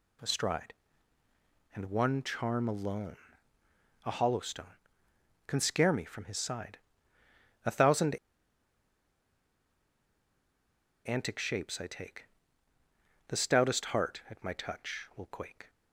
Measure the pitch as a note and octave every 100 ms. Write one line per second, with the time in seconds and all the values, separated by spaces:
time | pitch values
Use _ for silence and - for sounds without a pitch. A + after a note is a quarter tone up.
0 | _ _ A#2 - G2 E2 - - _ _
1 | _ _ _ _ _ _ _ - F#2+ G#2
2 | B2 C3+ - - A#2 A#2+ A#2 G#2 G2 G2+
3 | G2 - - - _ _ _ _ _ _
4 | A#2 - B2 A#2+ - - F#2 - _ _
5 | _ _ _ _ - C#3 - - F3 C3
6 | D#2+ - F2+ G#2 - B2 G#2 - _ _
7 | _ _ _ - _ _ - - C#3 D3
8 | D#3+ - _ _ _ _ _ _ _ _
9 | _ _ _ _ _ _ _ _ _ _
10 | _ _ _ _ _ _ _ _ _ _
11 | - B2 - - - G#2+ D#2+ - F2+ -
12 | F#2 - - _ _ _ _ _ _ _
13 | _ _ - A#2+ - B2+ B2 - - A2+
14 | E2 - - - F#2 F2+ - - - -
15 | - - F#2+ - - - - _ _